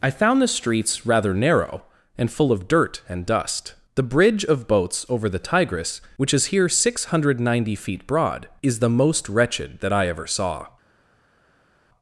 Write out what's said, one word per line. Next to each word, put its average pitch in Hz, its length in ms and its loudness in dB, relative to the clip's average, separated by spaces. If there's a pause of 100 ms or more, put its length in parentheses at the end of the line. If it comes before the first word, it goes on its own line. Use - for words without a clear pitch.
I 135 60 0
found 233 320 2
the 247 60 4
streets - 580 -2
rather 110 260 2
narrow, 101 520 0 (340)
and 120 140 0
full 143 200 2
of 95 160 0
dirt 156 400 0
and 90 160 -8
dust. - 520 -4 (180)
The 131 160 0
bridge 196 340 4
of 143 240 0
boats 95 420 0
over 110 200 -2
the 95 80 -4
Tigris, 113 640 -2 (160)
which 127 160 0
is 139 140 2
here 190 200 2
six - 380 0
hundred 143 340 0
ninety 120 360 0
feet - 320 -8
broad, 139 420 -2 (140)
is 123 160 0
the 120 100 2
most 135 400 2
wretched 101 520 0
that 98 120 0
I 98 140 2
ever 80 180 -6
saw. - 460 -4 (1300)